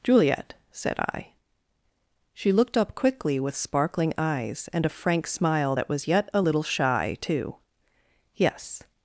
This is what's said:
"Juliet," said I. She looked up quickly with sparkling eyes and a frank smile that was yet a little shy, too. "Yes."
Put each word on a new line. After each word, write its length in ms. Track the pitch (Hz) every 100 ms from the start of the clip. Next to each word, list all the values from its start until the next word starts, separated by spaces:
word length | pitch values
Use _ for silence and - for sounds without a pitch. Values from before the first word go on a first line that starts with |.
"Juliet," 520 | - 247 143 - - - _
said 280 | - - 50
I. 340 | 50 - - _ _ _ _ _ _ _ _ _ _
She 180 | - 202
looked 260 | 190 247 233
up 180 | 202
quickly 440 | - 262 262 156 135
with 160 | 135
sparkling 580 | - - 143 151 - 160 -
eyes 500 | 156 143 110 131 -
and 120 | 165
a 120 | 160 -
frank 300 | 185 170 -
smile 480 | - 165 156 139
that 160 | 135 -
was 180 | 143 -
yet 220 | 180 202
a 100 | 202
little 240 | 175 151
shy, 520 | 156 - 135 120 87 -
too. 360 | - 143 - - _ _ _ _ _ _ _
"Yes." 500 | - 180 - - - - _